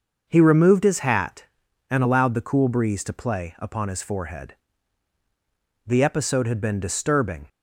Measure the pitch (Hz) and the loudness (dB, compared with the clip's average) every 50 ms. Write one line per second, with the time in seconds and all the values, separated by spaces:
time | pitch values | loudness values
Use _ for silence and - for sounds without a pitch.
0 | _ _ _ _ _ _ - 170 165 160 151 156 170 180 202 190 196 202 180 - | _ _ _ _ _ _ 4 6 6 8 6 6 6 6 6 6 4 0 0 0
1 | - 131 117 98 90 - _ - _ _ _ _ _ _ _ _ _ _ 127 135 | -2 0 0 0 -2 -4 _ -20 _ _ _ _ _ _ _ _ _ _ -2 0
2 | 127 123 127 127 131 131 113 117 - - - 139 135 127 117 120 117 107 104 95 | 2 2 2 2 2 2 0 -4 -6 -2 0 0 0 0 0 -2 -2 -2 -4 -6
3 | - - 101 - - 127 110 92 87 82 - - 98 107 - 110 104 98 92 92 | -8 -10 -12 -8 -6 -6 -6 -6 -8 -10 -12 -14 -14 -10 -6 -6 -6 -6 -6 -10
4 | - - 104 95 87 78 90 71 69 - - _ _ _ _ _ _ _ _ _ | -8 -8 -8 -8 -6 -10 -12 -14 -16 -18 -20 _ _ _ _ _ _ _ _ _
5 | _ _ _ _ _ _ _ _ _ _ _ _ _ _ _ _ _ 107 123 123 | _ _ _ _ _ _ _ _ _ _ _ _ _ _ _ _ _ -2 0 0
6 | 135 151 - 160 131 - - 131 123 113 120 107 110 110 104 98 92 90 - - | 0 0 0 -4 -4 -2 -2 -2 -2 -2 -4 -4 -2 -4 -4 -4 -4 -6 -8 -6
7 | - 151 151 143 123 95 85 71 71 _ _ _ | -2 0 0 0 0 -2 -8 -12 -14 _ _ _